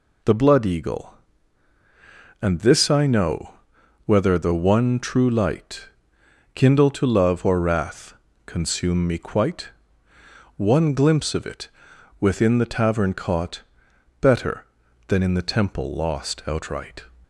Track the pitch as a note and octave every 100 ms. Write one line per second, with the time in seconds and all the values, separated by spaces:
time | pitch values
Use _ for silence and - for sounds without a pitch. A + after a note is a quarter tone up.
0 | _ _ - G#2+ C#3 C#3 G#2 E2 C#2 G1+
1 | - _ _ _ _ _ _ _ _ _
2 | - - - _ G#2+ E2+ A2+ D#3 - C#3+
3 | C#3+ A#2 E2+ A1 - - _ _ _ _
4 | - G2+ F#2+ F2+ F2 E2+ F2+ G#2+ B2 B2
5 | - C3 B2+ A2+ F#2 - _ - - _
6 | _ _ _ _ _ - C3 C#3 C#3+ -
7 | C3+ G#2+ F2+ F2 G2 F2+ E2+ E2+ - -
8 | - _ _ _ - F2 D#2+ - F2+ F2
9 | F2 E2+ - G#2+ B2+ F3 - _ _ _
10 | _ _ - - - - G2+ C#3+ D#3+ C3
11 | D3 D#3 - - - - - _ - -
12 | _ _ G2+ F2+ A2+ A#2+ A#2 - A2 A2+
13 | F#2+ F#2 - F2 F2 - _ _ _ _
14 | _ _ C#3 B2 - - _ _ _ _
15 | - F#2+ F#2 F2+ F2+ A2+ G2+ - C2+ C#2+
16 | D#2+ C#2+ - - - D#2+ - C#2+ C2+ -
17 | - _